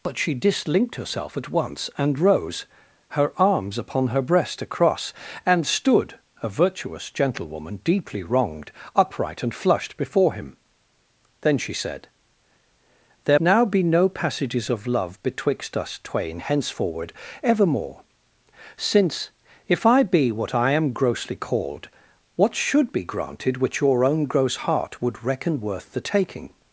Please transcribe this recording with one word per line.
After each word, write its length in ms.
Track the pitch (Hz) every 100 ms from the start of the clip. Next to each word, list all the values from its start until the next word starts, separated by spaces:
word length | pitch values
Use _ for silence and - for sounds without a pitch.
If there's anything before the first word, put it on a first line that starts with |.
But 140 | 160 127
she 160 | -
dislinked 600 | 131 196 185 - 170 240
herself 420 | - 92 - 78 143
at 120 | 131
once 400 | 160 107 73 - -
and 220 | 143 139
rose, 460 | 185 147 85 - - _ _ _ _
Her 240 | - 143 -
arms 380 | 190 165 98 107
upon 300 | 110 135 131
her 140 | 131
breast 400 | 131 175 131 -
across, 520 | - - 170 - - - - -
and 200 | - 180 147
stood, 520 | - 269 214 95 - _ _
A 80 | 110
virtuous 640 | 104 185 - 92 80 -
gentlewoman 640 | - 139 - 82 78 78 101
deeply 400 | - 196 - 104
wronged, 480 | 85 123 101 78 - - -
Upright 480 | - 180 - 85 82
and 100 | 120
flushed 440 | - 185 151 - -
before 360 | - 196 180
him: 240 | 107 69 - _ _ _ _ _ _ _ _
then 160 | 156 139
she 160 | -
said: 340 | - 85 69 - _ _ _ _ _ _ _ _ _ _ _
"There 140 | - 147
now 260 | 165 208 240
be 180 | 196
no 260 | 170 165 190
passages 580 | - 160 - 127 127 113
of 180 | 110 113
love 340 | 120 90 95
Betwixt 540 | 131 - 147 135 - 107
us 240 | - -
twain 340 | - 110 82 85
henceforward 720 | - 147 - - 95 80 87 - - -
evermore; 600 | 254 220 190 123 71 - _ _ _ _ _ - - -
Since, 560 | - 208 185 - - _ _ - -
if 180 | 175 226
I 160 | 254
be 280 | 226 170 127
what 220 | 107 104
I 180 | 127 123
am 220 | 151 151
grossly 420 | 117 127 117 - -
called, 540 | - 117 76 71 - _ _ _ _ -
What 180 | 214
should 380 | - - 294 254
be 120 | 110
granted 540 | 87 98 71 71 131 127
which 240 | 127 -
your 220 | 143 127
own 220 | 127 156 143
gross 300 | 139 131 - -
heart 340 | 147 - -
Would 220 | 123 104
reckon 360 | 120 131 170 147
worth 340 | 104 92 -
the 80 | 127
taking? 520 | - 202 185 - 76 _ _